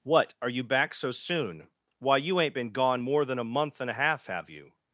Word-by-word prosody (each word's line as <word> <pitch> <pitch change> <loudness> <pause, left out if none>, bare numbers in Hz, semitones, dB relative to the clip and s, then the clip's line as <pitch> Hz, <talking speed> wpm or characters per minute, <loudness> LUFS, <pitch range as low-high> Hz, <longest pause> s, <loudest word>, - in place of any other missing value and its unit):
"What, 160 +4 +4
are 120 - -1
you 125 +2 -3
back 130 +2 +2
so - - -4
soon? 125 - -4 0.3
Why, 135 +1 +5
you 180 +7 +1
ain't 150 -4 +2
been 120 -4 -4
gone 130 -1 +2
more 145 +4 +2
than 130 -2 -3
a 120 - -3
month 145 +4 -2
and 125 -2 -2
a - - -1
half, 140 +3 +1
have - - -6
you?" 70 -1 -19
130 Hz, 245 wpm, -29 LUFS, 120-145 Hz, 0.3 s, Why